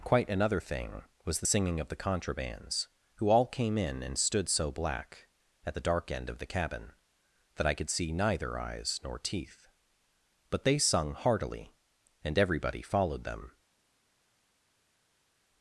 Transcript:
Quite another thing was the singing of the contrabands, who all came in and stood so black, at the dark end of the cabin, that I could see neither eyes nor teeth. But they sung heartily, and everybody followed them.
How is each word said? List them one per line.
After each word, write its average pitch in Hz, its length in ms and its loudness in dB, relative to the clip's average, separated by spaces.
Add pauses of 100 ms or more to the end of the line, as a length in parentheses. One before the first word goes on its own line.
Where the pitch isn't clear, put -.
Quite - 260 4
another 101 300 2
thing 58 440 -6 (220)
was 82 140 0
the - 80 -2
singing 90 360 2
of 78 100 -4
the - 60 -4
contrabands, 67 920 -4 (280)
who 104 140 2
all 117 160 6
came 110 320 0
in 67 240 -2
and 65 160 -6
stood 98 300 2
so 76 240 0
black, 73 560 -6 (380)
at 87 100 -6
the - 80 -6
dark 85 300 0
end 64 180 -4
of 60 100 -8
the - 80 -10
cabin, 60 440 -4 (640)
that 80 100 -2
I 76 100 4
could 78 140 -4
see 80 240 -2
neither 82 460 0
eyes 58 440 -6
nor 62 140 -6
teeth. - 500 -6 (840)
But - 140 -2
they 139 120 6
sung 78 380 2
heartily, 64 580 0 (500)
and 76 140 0
everybody 71 460 2
followed 78 420 0
them. 55 300 -8 (2000)